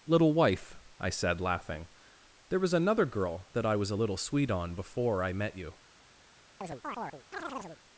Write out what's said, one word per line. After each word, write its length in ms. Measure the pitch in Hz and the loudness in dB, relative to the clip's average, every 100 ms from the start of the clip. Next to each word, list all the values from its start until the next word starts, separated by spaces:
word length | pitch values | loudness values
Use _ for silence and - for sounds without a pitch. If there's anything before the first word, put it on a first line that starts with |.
| - | 4
"Little 260 | 165 160 | 6 6
wife," 460 | 156 139 95 - - - - | 6 4 4 -4 -18 -20 -6
I 120 | 92 | -4
said, 280 | - 90 87 | 0 0 0
laughing, 480 | 90 87 - 80 82 - - - - - - | 0 -2 -4 -10 -12 -20 -20 -20 -20 -20 -4
"there 100 | 185 | 0
was 140 | 185 | 2
another 320 | 175 180 220 | 2 2 2
girl 400 | 151 107 90 85 - | 2 0 -2 -4 -4
that 140 | 117 110 | -2 2
I 80 | |
was 160 | 104 98 | 2 0
a 100 | 104 | 0
little 160 | 113 | 0
sweet 340 | 95 - 143 135 | -2 -2 0 0
on 240 | 95 87 | 0 -2
before 480 | 87 - - 120 98 | -6 -8 -2 0 2
I 120 | 92 | 0
met 240 | 95 104 95 | -2 -4 -6
you. 180 | 80 - - - - - - - - - 262 190 302 240 180 - - 403 294 262 190 156 - | -12 -14 -20 -20 -20 -20 -20 -20 -20 -12 -10 -8 -8 -8 -10 -12 -14 -10 -10 -10 -12 -16 -20